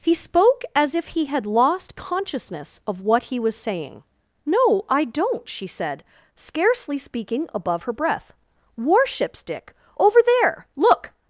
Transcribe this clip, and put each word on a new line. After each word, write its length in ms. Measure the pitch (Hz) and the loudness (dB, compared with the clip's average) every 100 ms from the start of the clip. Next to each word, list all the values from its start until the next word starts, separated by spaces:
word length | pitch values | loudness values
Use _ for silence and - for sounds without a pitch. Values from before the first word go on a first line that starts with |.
He 140 | - | 2
spoke 480 | 254 - 339 427 539 - | 0 2 4 4 2 -2
as 200 | 285 294 | 0 0
if 140 | 330 - | -2 -2
he 160 | 330 | -4
had 200 | 277 277 | -2 -4
lost 500 | 208 214 262 359 - | 0 2 2 2 -6
consciousness 840 | - - 359 392 262 - 160 143 - - | -14 -6 -6 -4 -6 -6 -6 -6 -6 -6
of 140 | 185 | -6
what 240 | 196 233 | 0 0
he 140 | - 247 | 0 -4
was 180 | 220 214 | -2 -2
saying. 480 | - 180 139 107 _ _ _ _ - | -2 -6 -8 -14 _ _ _ _ -2
"No; 380 | 403 494 269 - | 2 4 2 0
I 160 | 269 | -2
don't," 440 | 277 285 427 466 - | 0 -2 -2 -4 -6
she 180 | - 190 | -10 -6
said, 380 | - 165 139 _ _ _ | -4 -4 -8 _ _ _
scarcely 640 | - - 311 392 494 - 285 | -6 -4 0 2 0 -2 -4
speaking 520 | - 240 214 240 330 | -4 -6 -4 -4 -4
above 300 | 202 175 170 | -4 -4 -4
her 100 | - | -4
breath. 400 | 220 311 214 - _ _ _ _ - | -4 -2 -4 -8 _ _ _ _ -6
"Warships, 640 | 247 403 539 - - - | 2 2 2 -2 -4 -4
Dick! 320 | - 143 - _ _ - | -10 -12 -12 _ _ 2
Over 220 | 403 466 | 6 6
there! 420 | 480 494 330 - - | 6 4 2 -2 -16
Look!" 360 | - 415 - - _ | 0 2 2 0 _